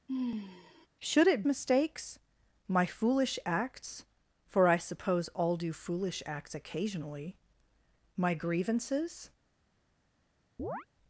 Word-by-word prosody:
Should 320 +4 +6
it 280 - +5
mistakes, 280 +2 +1 0.5
my 180 -2 +4
foolish 255 +5 +1
acts 215 +9 -3 0.4
(for 185 -2 +6
I 170 0 +7
suppose 175 0 -2
all 175 -1 0
do 170 -1 -4
foolish 175 +3 -4
acts 150 +1 -8
occasionally), 155 0 -6 0.8
my 180 -2 +2
grievances? 230 - -2
180 Hz, 85 wpm, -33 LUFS, 170-245 Hz, 0.8 s, I